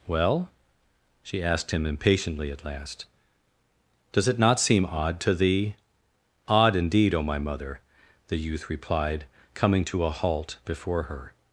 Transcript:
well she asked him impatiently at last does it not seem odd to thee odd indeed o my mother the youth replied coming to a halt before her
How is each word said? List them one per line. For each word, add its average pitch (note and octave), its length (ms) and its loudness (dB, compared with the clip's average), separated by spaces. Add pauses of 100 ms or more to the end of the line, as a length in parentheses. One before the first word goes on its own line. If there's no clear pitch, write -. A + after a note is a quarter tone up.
well F#2+ 420 0 (720)
she F#2+ 220 -8
asked E2+ 280 0
him D#2+ 160 -2
impatiently D#2 640 0
at C#2 120 -12
last C#2+ 420 -12 (1080)
does A2+ 160 2
it A2+ 100 -2
not A#2 180 6
seem G2 280 4
odd D#2+ 340 -2
to G2 160 0
thee F#2+ 400 2 (720)
odd G#2+ 300 4
indeed F2+ 360 4
o E2 80 0
my D2 160 -2
mother C#2 440 -6 (480)
the E2+ 80 -2
youth D#2 320 -6
replied D#2 560 -4 (300)
coming F#2+ 300 2
to F2 200 -2
a D#2+ 60 0
halt D#2+ 520 -4
before E2+ 400 -6
her C#2 300 -12 (200)